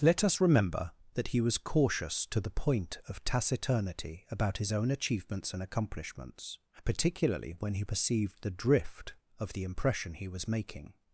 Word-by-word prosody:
Let 165 +6 +7
us 200 -2 +4
remember 100 - +5 0.2
that 120 - -1
he 120 - +2
was 115 -1 +3
cautious 145 -5 +2
to - - 0
the - - -5
point 115 - -1
of - - -9
taciturnity 110 - 0
about 100 -4 0
his 105 +2 -1
own 110 +5 +2
achievements 105 -7 -2
and 95 - -6
accomplishments, 100 0 -6 0.3
particularly 85 +1 +1
when 105 -1 -2
he 100 +1 -2
perceived 105 0 0
the 105 - -3
drift 120 +9 +1 0.2
of - - -5
the 95 - -5
impression 95 -1 -1
he 95 +4 -8
was 90 +3 -6
making. 110 -2 -5
105 Hz, 160 wpm, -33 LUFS, 95-125 Hz, 0.3 s, Let